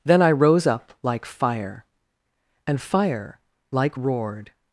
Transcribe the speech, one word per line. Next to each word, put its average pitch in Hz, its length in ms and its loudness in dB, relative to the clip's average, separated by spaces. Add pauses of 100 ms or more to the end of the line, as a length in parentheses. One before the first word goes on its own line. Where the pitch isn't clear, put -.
Then 175 180 4
I 165 100 6
rose 156 340 4
up 120 280 -2 (100)
like 120 220 -4
fire, 113 600 -6 (800)
and 143 160 -2
fire 165 580 -4 (320)
like 135 260 -2
roared. 113 560 -6 (200)